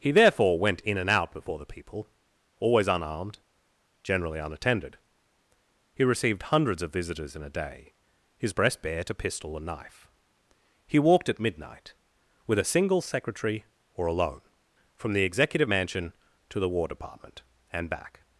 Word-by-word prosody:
He 140 - +1
therefore 180 - +8
went 100 -1 +1
in 105 -2 -1
and 95 +2 +1
out 85 -6 +4
before - - -9
the - - -14
people, - - -13 0.5
always 115 -3 +4
unarmed, 90 +3 -2 0.7
generally 85 -5 -1
unattended. 85 +8 -2 1.0
He 135 - +1
received 120 -5 +2
hundreds 155 - +2
of 85 -3 -5
visitors 85 -5 -6
in 75 - -11
a 70 - -13
day, - - -9 0.4
his - - -3
breast - - +2
bare 80 +2 -4
to - - -6
pistol 80 +1 -6
and 80 - -10
knife. 80 -6 -12 0.8
He 150 - +4
walked 175 +4 +6
at - - -1
midnight, 115 -4 -6 0.5
with - - +3
a - - -3
single 185 +1 +3
Secretary 110 -6 -4 0.3
or 85 - -3
alone, 85 +1 -1 0.5
from 100 - -4
the 100 -1 +4
Executive 145 - +3
Mansion 95 -4 -1 0.4
to 105 - -4
the 95 - +1
War 85 -2 -1
Department - - -15 0.3
and 85 0 -4
back. - - -9
95 Hz, 155 wpm, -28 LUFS, 85-120 Hz, 1.0 s, therefore